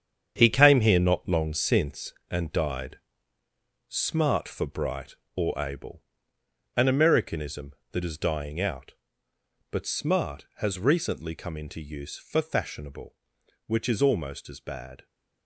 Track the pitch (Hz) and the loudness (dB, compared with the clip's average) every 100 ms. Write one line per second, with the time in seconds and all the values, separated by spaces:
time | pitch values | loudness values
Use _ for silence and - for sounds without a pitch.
0 | _ _ _ - 117 - 143 139 110 90 | _ _ _ 6 6 8 8 8 6 6
1 | 90 90 - 85 80 78 - 110 73 - | 6 2 2 0 0 -4 0 0 0 -6
2 | - _ _ 90 80 87 76 65 65 - | -16 _ _ -4 -2 -2 -2 -4 -8 -14
3 | _ _ _ _ _ _ _ _ _ - | _ _ _ _ _ _ _ _ _ -8
4 | - 156 151 95 - - 76 - 71 67 | -4 0 2 0 -2 -6 -6 -2 -4 -4
5 | 67 - _ - 82 - 71 69 62 - | -10 -20 _ -2 -2 -2 -6 -6 -12 -16
6 | _ _ _ _ _ _ _ - 131 135 | _ _ _ _ _ _ _ 0 2 4
7 | 160 139 - 80 73 - 71 - _ 90 | 4 4 2 -6 -6 -8 -12 -16 _ -4
8 | 87 78 90 76 73 76 98 67 - _ | -4 -2 -2 -2 -4 -4 -4 -6 -14 _
9 | _ _ _ _ _ _ _ 95 - - | _ _ _ _ _ _ _ -6 -4 -6
10 | 151 180 90 69 _ _ 107 92 107 165 | 0 0 -2 -8 _ _ -4 0 0 0
11 | - 76 82 82 87 78 76 85 73 73 | -2 -4 -6 -6 -8 -8 -8 -10 -10 -10
12 | 71 - - 160 - - - - 71 69 | -10 -12 -4 -4 -2 -4 -4 -12 -12 -12
13 | 64 _ _ _ _ _ - 110 - 101 | -14 _ _ _ _ _ -4 -2 0 2
14 | 139 101 69 71 - 69 - 65 65 65 | 2 2 -2 -10 -14 -14 -10 -10 -12 -18
15 | _ _ _ _ | _ _ _ _